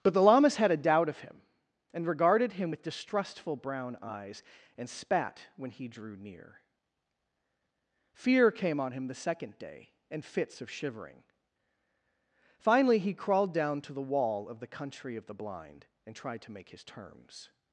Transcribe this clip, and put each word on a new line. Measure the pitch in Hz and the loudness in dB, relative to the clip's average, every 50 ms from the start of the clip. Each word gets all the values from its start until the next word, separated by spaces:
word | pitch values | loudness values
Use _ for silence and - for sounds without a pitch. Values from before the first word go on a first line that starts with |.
| _ | _
But | 190 175 | 4 4
the | 190 | 8
llamas | 190 208 226 269 294 285 - | 8 10 10 10 8 6 6
had | - 226 190 | 4 2 2
a | 165 | 2
doubt | 151 139 165 156 165 170 156 | 2 4 4 4 4 4 2
of | 139 - | -4 -8
him | - - - - _ _ _ _ _ _ _ _ _ _ - | -16 -20 -20 -20 _ _ _ _ _ _ _ _ _ _ -8
and | 170 165 | -4 -2
regarded | 165 165 143 165 170 202 226 247 233 190 | -2 0 4 4 4 6 4 2 0 -2
him | 180 190 165 | -4 -4 -4
with | 151 - - | -6 -6 -8
distrustful | 160 - - - - - 202 190 - - - - 170 151 | -10 -10 -10 -10 -4 -4 -4 -4 -4 -12 -12 -8 -8 -8
brown | 120 - 135 135 131 127 123 120 - | -6 -6 -8 -8 -6 -8 -8 -10 -10
eyes | - 110 104 101 101 101 104 - _ - - - _ _ _ | -10 -10 -10 -10 -10 -12 -14 -16 _ -20 -20 -20 _ _ _
and | - 123 120 | -14 -12 -12
spat | - - - _ 196 170 135 98 - - - - _ | -12 -16 -4 _ 0 0 0 -2 -8 -14 -20 -20 _
when | - 135 123 | -12 -12 -12
he | 101 - 131 | -10 -12 -14
drew | 117 113 117 107 110 104 | -14 -12 -14 -14 -14 -14
near. | 95 101 104 92 82 - 82 - _ _ _ _ _ _ _ _ _ _ _ _ _ _ _ _ _ _ _ _ _ _ _ _ _ _ _ _ _ _ _ _ | -14 -14 -16 -16 -18 -20 -20 -20 _ _ _ _ _ _ _ _ _ _ _ _ _ _ _ _ _ _ _ _ _ _ _ _ _ _ _ _ _ _ _ _
Fear | - - 247 254 254 240 220 | -4 0 2 6 6 6 6
came | - - 196 170 151 147 | 4 2 -2 -2 0 -2
on | 135 131 | -4 -4
him | 123 135 131 | -6 -8 -8
the | 127 123 | -8 -10
second | - - 175 165 170 - 110 101 _ | -6 -6 -6 -6 -6 -8 -14 -12 _
day | - 76 76 62 - _ _ _ _ _ | -16 -16 -16 -18 -20 _ _ _ _ _
and | 156 156 131 | -12 -12 -12
fits | - - 185 160 - - - | -6 -4 -4 -4 -4 -8 -16
of | 123 - | -14 -14
shivering. | - - 151 143 113 107 90 69 64 64 _ _ _ _ _ _ _ _ _ _ _ _ _ _ _ _ _ _ _ _ _ _ _ _ _ _ _ _ | -10 -8 -8 -8 -8 -10 -16 -16 -18 -20 _ _ _ _ _ _ _ _ _ _ _ _ _ _ _ _ _ _ _ _ _ _ _ _ _ _ _ _
Finally | - 220 226 269 277 254 233 214 | 2 4 4 6 6 6 4 4
he | 170 202 185 | 2 -2 -6
crawled | - - 208 196 190 202 190 156 | -4 0 2 2 2 2 2 0
down | 165 151 147 147 143 | -2 -2 -2 -4 -6
to | 139 - 139 | -8 -8 -10
the | 135 | -8
wall | 139 131 139 143 127 113 107 101 104 107 | -6 -2 -2 0 0 0 -2 -4 -6 -10
of | 117 113 | -12 -14
the | 120 | -14
Country | - - - 147 139 131 - - 131 117 | -14 -12 -12 -12 -12 -12 -12 -12 -10 -10
of | 110 101 | -10 -10
the | - 104 | -12 -14
Blind | 98 107 104 95 85 80 73 73 71 - _ _ _ _ | -10 -10 -10 -10 -12 -14 -16 -20 -20 -20 _ _ _ _
and | 110 110 | -18 -18
tried | - - 120 117 110 - | -12 -10 -10 -10 -10 -14
to | - | -16
make | 107 98 90 - | -16 -18 -18 -18
his | - - - | -20 -20 -20
terms. | - - 120 98 82 73 62 62 _ - - - _ _ _ _ _ | -20 -18 -18 -18 -18 -20 -20 -20 _ -20 -20 -20 _ _ _ _ _